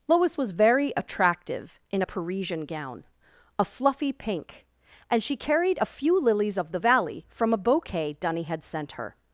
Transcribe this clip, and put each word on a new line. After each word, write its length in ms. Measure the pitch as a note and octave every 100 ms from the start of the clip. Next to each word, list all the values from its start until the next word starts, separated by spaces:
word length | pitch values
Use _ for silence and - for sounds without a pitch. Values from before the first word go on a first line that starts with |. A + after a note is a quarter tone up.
| -
Lois 300 | E4+ F4+ -
was 140 | B3
very 420 | F3 G#3+ C4 C#4+ -
attractive 800 | - - F3+ E3+ - A#2+ A#2+ _ _
in 100 | G3
a 60 |
Parisian 600 | F#3 F#3+ E3+ F#3+ E3+ E3
gown, 400 | D3+ D#3 C#3 A2 - _ _ _ _ -
a 60 |
fluffy 480 | G3 - C4+ C4+ C#4
pink, 520 | - A3 F3 - - _ _ _ - _
and 120 | A#3
she 140 | - C4+
carried 420 | - D4+ F4+ F#4
a 60 | G#3+
few 340 | - C#4+ F#4
lilies 380 | B3+ G#3 G#3+ F#3+
of 140 | D#3+
the 60 | F3
valley 480 | A3+ B3+ E3 A2 -
from 240 | - A3+
a 60 | A3+
bouquet 580 | F#3+ D4+ - F3 D3+ D3+
Dunny 240 | E3+ E3
had 200 | D#3+ D#3+
sent 300 | - D#3+ D3
her. 220 | - A2 _ _